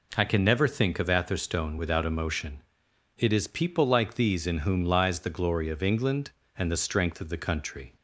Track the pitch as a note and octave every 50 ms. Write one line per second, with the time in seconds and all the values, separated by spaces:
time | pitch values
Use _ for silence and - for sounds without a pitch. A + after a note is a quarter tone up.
0 | _ _ - - G#2 - - G2+ F#2+ G2+ B2 B2 D3+ C3+ - - A2+ F2+ E2 -
1 | F2 F2 F2+ F2+ E2+ - F#2+ E2+ - - - F2 D#2+ D#2 D#2 D#2 E2 D#2+ E2 D#2+
2 | D#2+ E2 D#2+ D#2+ D#2+ D#2+ D2+ - - D#2+ C#2+ C#2+ - _ _ _ _ _ _ _
3 | _ _ _ - A#2+ A2+ G#2+ G#2 F#2 - - - E3 F3 - - D3+ B2+ B2+ A#2+
4 | A2+ F#2+ - - B2 G#2+ F#2 F2 D#2 F2 E2+ D#2 D2 G2 F#2+ F#2 F2 F2 F2+ F2+
5 | F#2 F#2 F2+ F2 - F2+ E2 F#2 F2+ E2+ E2+ E2 D#2+ D#2+ D#2+ D2+ F#2 G2 G#2+ A2+
6 | B2+ C3+ C3+ C#3+ C#3 - _ _ _ _ _ - F#2 E2+ E2+ E2 - - - G2+
7 | F2+ F2 - - F2+ D#2 E2+ D#2 - - E2+ D#2 - - - C#2+ B1+ - _ _